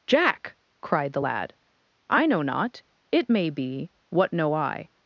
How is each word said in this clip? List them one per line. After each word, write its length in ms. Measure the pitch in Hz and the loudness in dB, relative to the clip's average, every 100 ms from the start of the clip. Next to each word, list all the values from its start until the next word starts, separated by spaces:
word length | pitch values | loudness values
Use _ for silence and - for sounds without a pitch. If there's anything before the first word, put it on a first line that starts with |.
| - | 2
"Jack," 480 | 285 339 - - - _ _ | 4 4 0 -12 -20 _ _
cried 320 | - 165 143 | -2 -2 0
the 80 | 139 | -2
lad 340 | 135 117 87 _ _ _ _ _ - | -2 -4 -6 _ _ _ _ _ 0
"I 180 | 262 320 | 2 4
know 160 | 190 | 2
not. 400 | 139 127 233 - _ _ _ | 0 -2 -4 -6 _ _ _
It 200 | 330 - | 0 2
may 200 | 226 165 | 2 0
be; 400 | 143 131 135 160 _ _ | -4 -6 -6 -10 _ _
what 240 | 170 185 | 0 2
know 200 | 175 151 | 0 0
I? 360 | 156 139 - - _ | 0 -2 -6 -14 _